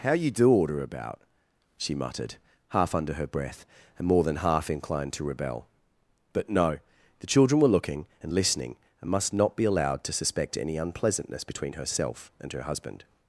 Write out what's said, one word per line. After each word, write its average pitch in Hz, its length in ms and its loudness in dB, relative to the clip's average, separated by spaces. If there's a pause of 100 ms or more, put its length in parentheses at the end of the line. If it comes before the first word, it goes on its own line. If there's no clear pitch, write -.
"How 135 120 2
you 160 180 2
do 117 200 6
order 76 300 4
about," 58 400 -10 (560)
she - 160 -4
muttered, 64 440 -6 (320)
half 90 260 2
under 78 180 -2
her 73 140 -4
breath, 69 400 -6 (320)
and 87 80 -2
more 90 160 6
than 76 140 0
half 80 300 0
inclined 73 460 -4
to - 100 -8
rebel. 65 460 -6 (640)
But - 160 -2
no; 85 300 2 (400)
the - 80 -12
children 139 340 6
were 143 60 8
looking 80 400 2 (160)
and 78 100 -4
listening, 78 460 -2 (240)
and 87 100 -6
must 95 240 -2
not 101 220 2
be 110 80 -2
allowed 78 400 0
to - 100 -8
suspect - 440 -4
any 80 200 -4
unpleasantness 85 680 -4
between 69 300 -8
herself 69 680 -6
and - 100 -12
her 65 120 -8
husband. 58 420 -10 (240)